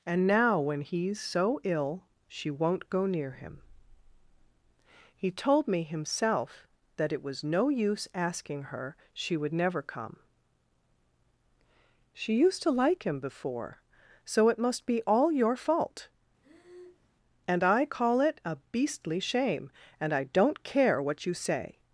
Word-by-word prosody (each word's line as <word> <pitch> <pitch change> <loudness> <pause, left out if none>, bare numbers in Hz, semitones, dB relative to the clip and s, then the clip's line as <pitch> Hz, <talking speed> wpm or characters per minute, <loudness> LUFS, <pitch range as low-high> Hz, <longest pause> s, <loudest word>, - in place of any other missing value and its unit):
And 175 +2 +2
now, 215 +2 +5
when 145 0 -1
he's 180 +8 -3
so 195 +11 0
ill, 165 -1 -2 0.2
she 155 - -7
won't 165 +5 -1
go 190 0 0
near 160 -8 -2
him - - -16 1.5
he 190 - -3
told 280 - +2
me 180 -5 0
himself 165 +7 -2 0.3
that 155 -1 -1
it - - -4
was 140 +1 -7
no 175 - +2
use 210 -7 0
asking 170 -5 -4
her, 135 +2 -9 0.2
she 170 - -2
would 150 +1 -4
never 170 -3 0
come! - - -11 1.9
She 220 - -4
used 345 +11 +4
to 325 - +3
like 285 +7 +2
him 145 - -2
before, 125 -4 -8 0.4
so 220 +1 +5
it 235 - +1
must 245 +2 -1
be 235 -2 0
all 250 +11 +5
your 245 -5 +3
fault, 315 +5 -1 1.4
and 180 0 +1
I 210 +11 +5
call 240 -1 +2
it 305 +1 +2
a 160 -2 -4
beastly 240 - -2
shame, 230 - -1 0.3
and 155 0 -2
I 135 -1 +1
don't 190 - +3
care 255 - +3
what 145 +1 -3
you 180 - -1
say!' 175 - -4
185 Hz, 145 wpm, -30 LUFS, 155-240 Hz, 1.9 s, now